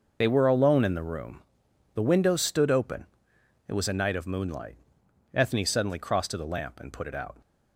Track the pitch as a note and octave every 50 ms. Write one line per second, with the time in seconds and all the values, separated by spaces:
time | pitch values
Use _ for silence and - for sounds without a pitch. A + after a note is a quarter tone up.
0 | _ _ _ _ A#2 A2+ B2 C#3 C3 C3 C3 B2+ C3+ C#3+ D3 C#3 A#2 F#2+ F2+ E2
1 | E2 E2 E2 D2+ A#1 A#1+ A#1 - _ _ _ _ _ _ _ _ _ _ _ A2
2 | G#2+ B2+ E3+ F#3+ F3+ F#3 F3+ D#3+ - - - D#3+ D3 C#3+ C3 C3 A#2+ - - -
3 | - _ _ _ _ _ _ _ _ _ _ _ _ - - G2+ F2+ G#2 F#2+ F#2+
4 | G2 G2+ F2+ F2+ E2 F#2 F#2 F#2 G2 F2+ D#2 B1+ A1+ G#1+ A1+ - _ _ _ _
5 | _ _ _ _ _ _ - C3 C3 - - A2 F#2+ - - A#2 G2+ G2+ F2+ F2
6 | - - G#2+ F#2+ - - - F2+ D#2 D2+ F2 F2 D2+ B1+ - - - C#2 - -
7 | - D2 C#2+ C#2+ - - - - _ _ _ _ _ _ _